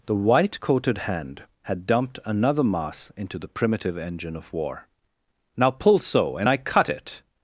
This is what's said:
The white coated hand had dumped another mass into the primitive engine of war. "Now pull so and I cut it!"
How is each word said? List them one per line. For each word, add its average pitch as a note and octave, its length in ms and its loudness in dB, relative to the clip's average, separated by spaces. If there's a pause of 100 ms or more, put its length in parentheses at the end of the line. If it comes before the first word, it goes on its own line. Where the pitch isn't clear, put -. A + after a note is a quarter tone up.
The A2 100 0
white A#2 440 4
coated B2+ 400 0
hand D2+ 440 -6 (200)
had F#2 220 -6
dumped B2 400 0
another A#2+ 380 2
mass E2+ 520 -2
into G2 220 -8
the F2+ 100 -10
primitive G#2 500 -2
engine E2+ 380 -8
of D#2 160 -12
war. D2 360 -6 (680)
"Now B2+ 160 2
pull G3+ 280 4
so D#2 380 0
and G#2 120 2
I C3 100 4
cut - 320 2
it!" - 320 -8 (220)